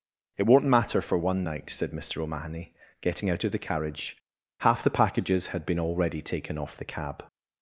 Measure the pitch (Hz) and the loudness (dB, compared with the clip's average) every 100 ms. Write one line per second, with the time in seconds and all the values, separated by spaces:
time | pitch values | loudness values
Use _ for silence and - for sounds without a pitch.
0 | _ _ _ - 104 135 143 123 113 98 | _ _ _ -2 6 6 8 4 4 0
1 | - 90 85 92 87 76 - - 78 76 | 2 0 2 0 -2 -4 -6 -4 -2 -4
2 | - 82 78 78 78 82 85 _ - _ | -4 -4 -4 -4 -6 -8 -10 _ -20 _
3 | 90 85 101 85 107 101 - 82 78 76 | -4 0 0 0 0 -2 -2 -2 -2 -6
4 | - - _ _ _ _ 117 123 - - | -10 -12 _ _ _ _ 2 4 0 4
5 | 107 - 90 92 - 90 80 87 82 85 | 2 2 0 0 0 -4 -2 0 0 0
6 | 85 80 - 82 - 76 73 - - - | 0 -2 -4 -6 -4 -6 -6 -10 -10 -6
7 | 73 - - _ _ _ | -6 -8 -16 _ _ _